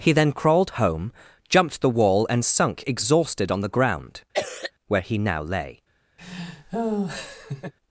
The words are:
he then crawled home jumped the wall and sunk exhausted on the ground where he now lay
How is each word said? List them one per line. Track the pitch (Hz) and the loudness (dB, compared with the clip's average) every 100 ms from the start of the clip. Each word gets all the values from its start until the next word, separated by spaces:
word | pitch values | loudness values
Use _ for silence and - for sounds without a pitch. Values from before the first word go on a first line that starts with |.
he | 165 | 4
then | 151 151 | 4 2
crawled | - 156 165 190 - | 2 2 4 2 0
home | 101 80 101 - - _ _ | 0 0 -6 -12 -20 _ _
jumped | 185 165 - | 2 2 0
the | 135 | 0
wall | 117 104 98 110 | 4 4 4 2
and | 120 117 | 0 0
sunk | - 160 - - | 0 0 -2 -6
exhausted | 120 110 156 160 - 95 | -4 2 2 2 -2 0
on | 98 | 0
the | 101 120 | 0 0
ground | 127 78 62 - _ - - - - _ _ | 0 0 -8 -20 _ -6 -6 -12 -14 _ _
where | 101 | -2
he | - 110 | 0 -2
now | 104 78 | 0 -2
lay | 78 92 71 60 _ _ _ _ 180 180 175 - - 220 226 208 185 - - - - 139 165 _ _ | -4 -6 -6 -14 _ _ _ _ -16 -14 -14 -16 -10 -4 -2 -2 -4 -6 -14 -18 -12 -12 -12 _ _